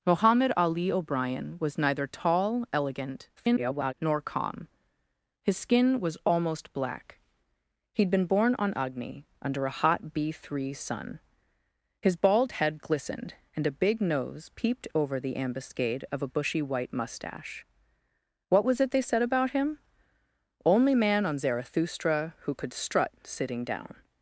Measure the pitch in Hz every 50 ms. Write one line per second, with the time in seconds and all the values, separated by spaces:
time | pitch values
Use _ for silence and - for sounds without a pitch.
0 | _ 180 175 165 214 220 233 247 262 262 - - 175 165 165 170 175 185 175 185
1 | 165 - 147 131 127 127 127 143 147 147 160 175 160 147 - - 151 139 143 143
2 | 143 - - - - 170 165 180 196 214 233 247 233 _ - 147 143 139 131 -
3 | 131 135 135 - - _ _ - _ 233 240 240 247 - 143 143 135 135 131 _
4 | 160 160 151 151 - - - 135 - 50 - - 165 - _ _ _ _ _ _
5 | _ _ _ _ _ _ _ _ _ - 190 - - - 240 240 247 254 262 254
6 | 190 165 156 - _ - 170 170 170 165 160 - - - _ 139 131 123 - -
7 | - - - _ _ _ _ _ _ _ _ _ _ _ _ _ _ _ _ -
8 | 208 180 190 190 185 165 190 202 220 240 247 - 202 202 - - 135 131 127 127
9 | 120 - 135 143 - _ _ _ - 139 135 135 135 135 - - - 156 165 -
10 | - 160 - 156 151 156 156 - - - 147 139 135 135 135 - - - 120 -
11 | - - - 151 _ _ _ _ _ _ _ _ _ _ _ _ _ _ _ _
12 | - 196 175 - - 190 196 226 262 254 - - 156 156 156 156 - - 160 139
13 | - - - - - - - _ _ _ _ 156 147 151 143 _ 185 202 226 226
14 | 202 170 156 139 123 127 139 147 - - _ - - 226 247 _ - - _ 156
15 | 151 135 139 131 127 135 - - 135 127 123 131 123 - - - 127 117 120 131
16 | - - - 135 147 131 _ 151 147 - - 160 147 135 135 123 127 - - 127
17 | 117 - - - - - - - - - - - - _ _ _ _ _ _ _
18 | _ _ _ _ _ _ _ _ _ _ 180 202 214 254 254 240 269 262 - 269
19 | 254 - - 226 240 240 262 262 262 254 - 269 277 302 302 - _ _ _ _
20 | _ _ _ _ _ _ _ _ _ _ _ _ _ 160 185 233 254 277 269 240
21 | 220 208 208 208 208 165 147 139 147 135 120 120 123 - - 160 165 170 - -
22 | - 165 156 151 156 165 - _ - - 143 - - 127 - - - - - 180
23 | 143 - _ _ - - - - 139 123 123 120 120 120 110 - - - - -
24 | _ _ _ _